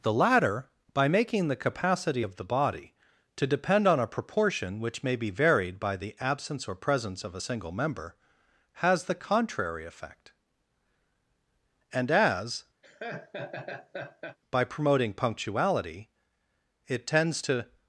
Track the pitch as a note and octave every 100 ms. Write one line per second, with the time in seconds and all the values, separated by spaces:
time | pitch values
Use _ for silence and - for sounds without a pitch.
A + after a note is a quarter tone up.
0 | A2+ A2 F3 B3+ C3 G#2+ - _ _ -
1 | C#3 F#3+ A#3 G#3+ E3 B2+ B2+ - F3+ F3+
2 | - B2+ G#2 - F2+ B2+ C#3 E2 - _
3 | _ _ _ - C#3 C#3 - G3+ G3 D3+
4 | A2+ - - - G#3 - F#2 G#2 A#2 -
5 | B2+ B2 A2 F#2 D#3+ C3 F2+ F#2 G#2 F#2+
6 | G2+ - C3 C#3+ - C#3+ - F#2+ - C#3
7 | A2+ F#2 G2+ F2+ - A#2+ E2 F#2 D#3 F#2+
8 | E2 _ _ _ _ _ _ - F3 F#3
9 | - E3+ - G#3+ A#3 - F2+ E2 E2 -
10 | D2 - - _ _ _ _ _ _ _
11 | _ _ _ _ _ _ _ _ _ B2+
12 | B2 F3 G3 F#2 A2+ - - _ - -
13 | A#3 E3 - - - D#3+ - - - F#3
14 | - _ D#3 - _ B2+ B2 - D3 C#3
15 | A#2 F#2 B2 G#2 - G#2 F#3 D3 E2 E2
16 | A2 _ _ _ _ _ _ _ - B2
17 | - D#3 E3 D3+ - B2+ A2 _